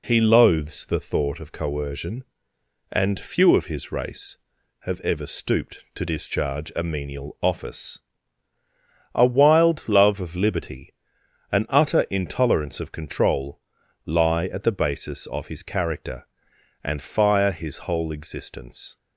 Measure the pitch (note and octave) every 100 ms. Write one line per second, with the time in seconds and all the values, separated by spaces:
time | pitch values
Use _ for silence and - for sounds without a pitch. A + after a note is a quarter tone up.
0 | - A#2 A2 A2+ A2+ D#2+ D2+ - - E2
1 | - E2 C#2+ C#2 D2+ - D2+ D2 C#2+ C#2+
2 | E2+ A#2+ - _ _ _ _ _ _ -
3 | G2 G2 - - F#3 A2 - D2+ - C#2+
4 | C2 - - - _ _ _ _ - F2+
5 | F2 D#2 D2 - - G2+ - - _ -
6 | E2+ D#2 - - C#2+ C#2+ D#2 - E2+ D2+
7 | C#2+ C#2 C#2+ - F#2 F2 A#1+ - - -
8 | _ _ _ _ _ _ _ _ _ _
9 | _ - B2 B2 D3 D#3+ E3+ D#3 - G2
10 | G#2 G2+ F2 F2 G#2 F2 - C2+ C2+ _
11 | _ _ _ _ _ G2+ - C#3 D3+ D#3+
12 | - G2 F2+ - B2 F2+ D2 - D#2+ -
13 | D#2 - G#2 D2 C#2 - _ _ _ _
14 | - E2 E2 E2+ F2 F#2+ - G2 D2+ D2
15 | - C#2 - C2+ - D2+ - G2 E2+ D#2
16 | - B1+ _ _ _ _ _ _ - D2
17 | - - G#2 G2+ G2+ E2+ D#2+ - - E2+
18 | E2 D2+ - C#2+ - - B1 - - -
19 | _